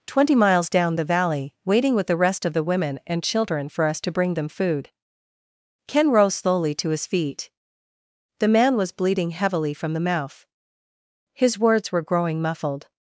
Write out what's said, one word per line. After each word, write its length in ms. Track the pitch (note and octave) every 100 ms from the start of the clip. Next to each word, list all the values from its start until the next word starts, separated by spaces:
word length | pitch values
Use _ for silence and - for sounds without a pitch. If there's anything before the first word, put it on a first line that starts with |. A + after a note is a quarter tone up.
"Twenty 300 | - C4 D4
miles 340 | C4 G#3 F3+ E3
down 260 | F#3 F3
the 100 | E3
valley, 480 | D#3 F3 F3+ D3 C3+ _
waiting 320 | F#3 G#3+ C#4 A3+
with 120 | F#3
the 100 | E3+
rest 280 | F3+ F#3+ E3+
of 80 |
the 100 | D#3
women 360 | D#3 F#3 D#3 C3+ -
and 160 | E3+
children 460 | - A3 A3 D#3 C#3+
for 160 | - D#3
us 140 | D3+
to 100 | -
bring 220 | E3+ F3+
them 140 | D#3+ D3
food." 420 | - F#3 D3 - _ _ _ _ _ _ _ _ _ -
Ken 220 | C#4+ D4+
rose 260 | A3+ G3+ -
slowly 380 | F#3 F3+ D#3 D3+
to 140 | E3
his 160 | D#3 -
feet. 440 | F3+ D3 C3+ - _ _ _ _ _ _ _ _ _
The 80 | G#3+
man 280 | A3 C4 B3
was 160 | F#3
bleeding 400 | - F#3 F#3+ E3+
heavily 420 | E3 G3 F3+ D3+
from 200 | D3 D#3
the 60 | D#3+
mouth. 460 | F3 F3 C#3 - _ _ _ _ _ _ _ _ _
His 240 | - B3+ G3+
words 340 | A3+ A3 -
were 100 | F3
growing 400 | D#3+ F3 E3+ D#3+
muffled. 480 | D#3+ E3 D3+ C#3 - _